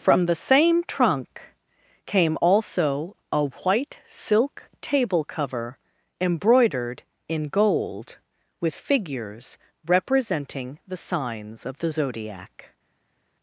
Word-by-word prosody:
From 180 - +5
the 170 - +3
same 310 - +5
trunk - - 0 0.7
came 170 -6 +3
also 175 -3 +2 0.2
a 150 -1 +2 0.2
white 215 +10 0
silk 230 +6 0
table 200 - +1
cover 125 -6 -5 0.4
embroidered 175 - +3 0.2
in 155 -2 -3
gold 210 +4 0 0.4
with 165 -3 0
figures 130 - -3 0.3
representing 165 - 0
the 185 - -6
signs 115 -9 -5
of 135 - -8
the 165 -1 -1
zodiac. 115 - -6
165 Hz, 100 wpm, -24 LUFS, 135-205 Hz, 0.7 s, From